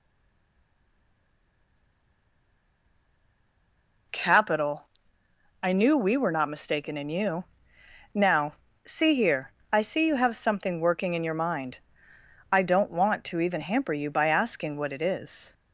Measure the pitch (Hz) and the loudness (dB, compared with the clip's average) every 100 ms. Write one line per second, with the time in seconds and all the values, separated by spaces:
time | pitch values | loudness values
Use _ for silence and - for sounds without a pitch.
0 | _ _ _ _ _ _ _ _ _ _ | _ _ _ _ _ _ _ _ _ _
1 | _ _ _ _ _ _ _ _ _ _ | _ _ _ _ _ _ _ _ _ _
2 | _ _ _ _ _ _ _ _ _ _ | _ _ _ _ _ _ _ _ _ _
3 | _ _ _ _ _ _ _ _ _ _ | _ _ _ _ _ _ _ _ _ _
4 | _ - 180 190 208 156 147 147 _ _ | _ -6 4 4 4 -2 -2 -4 _ _
5 | _ _ _ _ _ _ 185 185 233 302 | _ _ _ _ _ _ -2 2 4 4
6 | 190 262 220 160 147 151 - 151 147 151 | 2 0 0 0 -2 -4 -4 -4 -4 -8
7 | 147 165 208 165 - _ _ _ - - | -6 -2 -2 -4 -8 _ _ _ -20 -20
8 | - 208 196 156 147 - _ _ - - | -8 2 4 4 0 -8 _ _ -8 0
9 | 320 277 196 135 135 _ _ 214 220 311 | 2 4 2 0 -4 _ _ 0 0 0
10 | 320 269 247 226 - 202 196 170 170 170 | 0 2 0 0 -2 -2 -4 0 0 0
11 | 185 170 165 160 165 156 131 - _ _ | -2 -2 -2 -2 -2 -4 -6 -12 _ _
12 | - - - - _ 190 180 180 202 170 | -20 -20 -20 -20 _ 0 4 2 2 0
13 | 202 196 - 170 170 175 156 233 262 147 | 0 0 -4 -2 -2 -4 -2 -2 -2 -4
14 | 147 151 156 156 226 - 156 147 143 135 | -2 0 2 2 0 -4 -6 -4 -6 -2
15 | 170 156 139 - - - _ | -4 -4 -2 -2 -2 -6 _